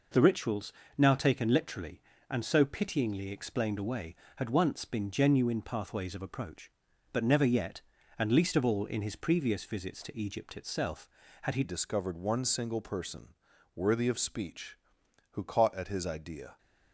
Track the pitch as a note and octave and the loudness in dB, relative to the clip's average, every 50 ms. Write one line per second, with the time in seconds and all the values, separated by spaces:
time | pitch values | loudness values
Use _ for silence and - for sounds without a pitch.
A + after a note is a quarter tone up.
0 | _ _ - B2 B2+ F#3 F#3 - - B2 G#2+ G2+ - - _ - - - - - | _ _ 6 8 8 8 6 4 -2 -2 -4 -4 -6 -10 _ -20 -20 -12 2 4
1 | C#3+ C#3 C3+ B2+ - C#3+ B2+ - A#2 A2 B2 D#3+ D#3+ - - A2 F2 D2+ D2 - | 6 6 6 6 4 2 2 4 2 2 2 2 2 -2 -10 -8 -8 -8 -10 -14
2 | _ _ _ _ _ _ - A#2+ A2 - - D#3 C#3+ C3+ - - G3+ - - D3+ | _ _ _ _ _ _ -4 -4 -2 2 4 4 4 4 2 -6 -6 -2 0 -2
3 | B2 A2 G2+ F#2+ G2 G2 G2+ - - - _ B2+ A2+ G#2+ G#2 F#2+ G2 A2 B2+ A2+ | 0 0 -2 -4 -6 -6 -8 -8 -12 -6 _ -2 -2 0 -2 -2 -4 -4 -4 -6
4 | E2+ E2 - _ - - - - C3 A2+ A#2+ D#3+ F3+ D3 - - - _ - A2 | -8 -10 -12 _ -20 -20 -8 -8 -6 0 2 2 2 2 0 -4 -8 _ -4 -4
5 | G2+ G2 F#2+ - C#3 C#3+ C#3+ C3 B2 A#2+ A#2 A2 - - - A2 G#2 - - G#2 | -4 -4 0 2 4 6 6 4 4 2 0 -2 -4 -4 -6 -6 -6 -4 -6 -6
6 | F#2 F2+ F#2 F#2 F#2+ F2+ - - A2+ E2 - - - - _ _ _ _ _ _ | -4 -4 -6 -8 -10 -10 -8 -10 -10 -10 -10 -16 -20 -20 _ _ _ _ _ _
7 | _ _ - B2 A2+ A#2 C#3 D3 D3 B2 B2 A#2 E2+ G2 - - _ _ _ _ | _ _ -4 -2 2 2 4 4 4 2 2 2 0 -4 -8 -14 _ _ _ _
8 | _ _ - - A2+ G#2+ A#2 D#3 F3+ - - D#3+ B2 B2 G#2+ G2+ G2+ - - G#2+ | _ _ -4 -2 2 4 4 4 4 4 0 2 2 2 0 0 -2 -2 -4 -4
9 | G2+ G#2+ - - - - E3+ F3+ C#3+ A#2+ G2+ F#2+ - - A#2 G2 F#2 F#2+ - - | -4 -4 -8 -6 0 0 0 2 2 0 -2 -2 -4 -8 -8 -6 -6 -8 -12 -10
10 | - - - - G#2 G2+ - - - - - - - - - - C3+ F2 D#2 - | -14 -12 -8 -6 -6 -6 -6 -10 -12 -10 -14 -14 -12 -8 -4 -4 -4 -4 -4 -8
11 | - _ _ _ - - - - - - A#2+ B2+ C3 - F#2 E2 - - A2+ G2+ | -14 _ _ _ -20 -20 -20 -8 -6 -4 -2 -2 -2 -2 -4 -6 -4 -2 -2 -2
12 | F2+ F#2+ E2+ E2+ F2+ G#2 A2+ B2 C3 - - - A#2+ A2+ A2+ A2+ - - G#2+ F#2 | -2 -2 -6 -4 -2 -2 -2 0 0 -2 -2 -2 -2 -2 -4 -4 -4 -4 -4 -4
13 | E2+ - - A#1+ A1+ - - _ _ _ _ _ _ _ _ - F#2 G#2 A2+ A#2 | -4 -6 -10 -14 -16 -20 -20 _ _ _ _ _ _ _ _ 0 2 2 4 4
14 | A#2+ B2 A#2 - - - _ A#2 G2 D#2+ - - - - - _ _ _ _ _ | 2 0 0 0 -4 -4 _ -6 -6 -6 -8 -14 -16 -16 -16 _ _ _ _ _
15 | _ _ _ _ _ _ _ - F#2+ - - A#2+ A2+ G#2+ - F#2+ F2+ - G2+ F#2+ | _ _ _ _ _ _ _ -8 -8 -2 4 4 4 4 4 -4 -6 -4 -4 -4
16 | F2 F2+ D#2 D#2+ D2+ D#2+ D#2+ C#2+ C2 - - _ _ _ _ _ _ _ | -2 -4 -6 -6 -8 -10 -10 -10 -12 -14 -16 _ _ _ _ _ _ _